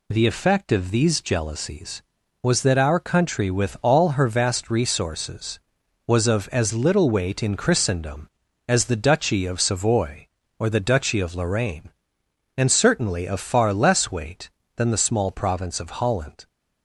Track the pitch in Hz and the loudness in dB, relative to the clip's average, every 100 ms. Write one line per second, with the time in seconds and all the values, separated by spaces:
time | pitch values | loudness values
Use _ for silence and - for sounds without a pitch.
0 | _ 104 117 - 185 196 - 107 92 113 | _ 2 2 2 2 0 2 0 2 2
1 | 165 151 - 90 78 76 - 76 - - | 2 0 -2 -2 -2 -8 -10 -12 -14 -16
2 | _ _ _ _ 123 120 135 131 135 170 | _ _ _ _ 0 2 4 4 4 2
3 | - 175 170 - 98 92 98 - 123 139 | 2 0 2 0 -2 0 -2 0 4 4
4 | 175 135 131 117 123 120 - 117 120 - | 4 2 0 2 0 -2 -2 -2 0 -2
5 | 85 80 - 90 - - _ _ _ _ | -4 -6 -10 -10 -14 -14 _ _ _ _
6 | - 117 110 107 - 127 107 113 139 202 | 0 2 4 0 0 -2 0 0 2 4
7 | 151 104 90 104 107 98 - 170 - 90 | 2 2 -2 -4 -4 -2 0 0 0 -2
8 | 78 73 73 _ _ _ - 120 - 113 | -6 -12 -16 _ _ _ 0 0 2 0
9 | 143 139 - 104 90 90 - 95 104 117 | 2 2 0 -2 -2 -4 -2 0 2 0
10 | 78 73 - _ _ _ 113 107 98 131 | 0 -10 -20 _ _ _ -2 0 2 0
11 | - 107 87 87 87 101 120 80 - _ | 2 -2 -2 -4 -2 -2 -4 -8 -16 _
12 | _ _ _ _ _ - 131 - 240 233 | _ _ _ _ _ 0 2 4 4 2
13 | 107 87 92 98 - 120 110 98 151 185 | -2 -4 -4 -6 0 2 2 4 2 2
14 | - 85 78 92 - _ _ - 117 110 | -2 -6 -8 -14 -18 _ _ -2 0 0
15 | - 110 95 - 98 90 90 - 82 - | 0 0 -2 -2 -2 -2 -4 -8 -10 -4
16 | 123 104 76 - - _ _ _ | -2 -2 -6 -16 -20 _ _ _